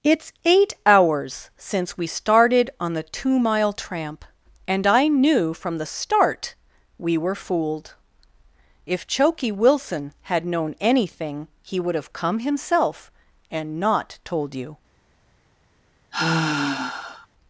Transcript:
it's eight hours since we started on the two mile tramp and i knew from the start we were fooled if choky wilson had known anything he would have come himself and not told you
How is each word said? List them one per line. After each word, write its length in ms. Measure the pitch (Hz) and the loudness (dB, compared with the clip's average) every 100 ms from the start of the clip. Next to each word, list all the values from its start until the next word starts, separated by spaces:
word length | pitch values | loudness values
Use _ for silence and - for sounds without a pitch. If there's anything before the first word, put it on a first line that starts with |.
it's 300 | 294 311 - _ | 2 0 -2 _
eight 280 | 330 359 403 - | 2 4 4 2
hours 680 | 208 202 170 151 135 - - _ | 6 6 6 2 -4 -12 -18 _
since 380 | - 196 180 | -6 -4 -4
we 120 | - 165 | -6 -6
started 640 | - - 220 233 247 240 _ | -6 4 4 6 4 2 _
on 160 | 175 | -4
the 80 | 160 156 - | -4 -6 -6
two 200 | 262 262 | 0 2
mile 340 | 233 214 214 202 - | 2 2 0 -2 -10
tramp 380 | 170 156 156 - _ _ _ - | -8 -8 -10 -18 _ _ _ -4
and 200 | 190 196 | 0 2
i 200 | 233 302 | 4 4
knew 460 | 285 285 285 160 | 4 4 4 0
from 240 | 165 185 165 | -4 -6 -6
the 80 | |
start 720 | 151 - - 427 196 127 - - _ _ _ - | -6 -8 -2 2 2 0 -14 -18 _ _ _ -8
we 220 | 170 165 | -2 -2
were 160 | 175 | -2
fooled 580 | 196 - 175 156 156 - - _ _ _ _ _ _ _ _ - | -6 -4 -2 -2 -6 -10 -20 _ _ _ _ _ _ _ _ -6
if 180 | 180 | -6
choky 460 | - - 294 330 240 | -4 2 2 2 -6
wilson 640 | 196 233 285 - 160 143 _ | 2 4 4 -2 -8 -8 _
had 200 | - 175 | -4 -2
known 300 | 175 170 156 - | -2 -4 -4 -2
anything 680 | 214 262 170 _ 156 147 156 _ | 2 2 0 _ -8 -8 -12 _
he 180 | - 190 | -8 -4
would 140 | 175 | -2
have 200 | 165 - | -4 -6
come 260 | - 170 220 | -6 -4 -2
himself 720 | 254 285 - 339 180 - - _ _ _ _ | -2 -4 0 0 0 -4 -20 _ _ _ _
and 280 | 160 156 156 | -8 -6 -4
not 380 | 202 185 - - | 0 0 -4 -16
told 320 | - 165 147 | -6 -6 -4
you 220 | 135 127 147 _ _ _ _ _ _ _ _ _ _ _ _ _ - 165 160 156 147 143 135 127 - - - - _ | -8 -12 -14 _ _ _ _ _ _ _ _ _ _ _ _ _ -4 0 0 0 -2 -4 -4 -8 -10 -14 -20 -20 _